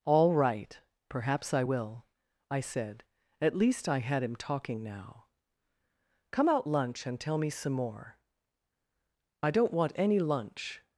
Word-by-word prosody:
"All 155 +3 +7
right, 125 -9 +1 0.3
perhaps 135 +4 -2
I 135 -3 +3
will," 120 -3 -3 0.5
I 140 -1 0
said. 115 -3 -6 0.4
At 155 +2 +3
least 235 +1 +2
I 140 -2 +2
had 130 +2 -1
him 120 -1 -3
talking 125 -2 -5
now. 100 -3 -13 1.1
"Come 280 +6 +4
out 290 - +3
lunch 135 -5 -1
and 125 0 -5
tell 155 +5 -2
me 155 -1 0
some 145 -1 -4
more." 120 -5 -5 1.3
"I 150 - +3
don't 230 +1 +4
want 165 -3 +1
any 200 +3 +4
lunch." 145 - -3
140 Hz, 150 wpm, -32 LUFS, 120-155 Hz, 1.3 s, All